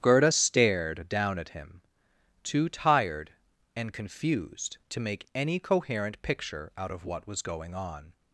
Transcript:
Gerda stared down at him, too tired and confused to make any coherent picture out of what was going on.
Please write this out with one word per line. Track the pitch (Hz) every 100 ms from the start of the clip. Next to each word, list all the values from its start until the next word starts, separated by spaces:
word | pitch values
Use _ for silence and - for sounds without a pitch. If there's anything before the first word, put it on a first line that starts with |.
Gerda | 123 127 151
stared | - - 127 113 90 80 80 87
down | 104 101 95
at | 80
him, | - 71 87 _ _ _ _ _ _
too | - 147 165
tired | - 160 147 98 76 78 _ _ _ _ 117
and | 117
confused | - 104 - 156 127 85 - - - _
to | -
make | 110 104 - 131
any | 147 180
coherent | - 185 - 107 104 101
picture | - - - 76 76 -
out | 95
of | 92
what | 87 85 -
was | 101
going | - 82 82
on. | 92 92 76 78 _ _